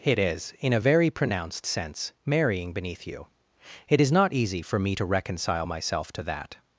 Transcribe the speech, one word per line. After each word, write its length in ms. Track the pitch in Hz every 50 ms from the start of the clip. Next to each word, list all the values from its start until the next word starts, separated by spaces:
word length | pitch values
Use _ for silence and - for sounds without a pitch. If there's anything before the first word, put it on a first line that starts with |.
| -
It 140 | 143 123
is, 380 | 101 98 87 80 87 - - - _
in 140 | - 131 123
a 60 |
very 340 | 110 104 135 151 165 170 160
pronounced 560 | - - 147 123 104 90 82 85 - - -
sense, 460 | - - - 85 78 76 - - - _ _ _
marrying 480 | 139 147 160 160 123 98 90 87 87
beneath 320 | 85 95 87 90 82 - -
you. 220 | - 73 - - _ _ _ _ _ _ _ - - - - _ -
It 120 | 147 143
is 120 | 147 131
not 200 | 151 185 196 185
easy 300 | 143 131 117 95 95 87
for 160 | 80 - - 104
me 160 | 95 98 98
to 120 | - 101
reconcile 600 | 87 95 92 - - 95 85 - - 85 82 82
myself 480 | 85 82 82 - - - 78 73 - -
to 100 | - 80
that.' 340 | 82 76 73 73 - - - _ _ _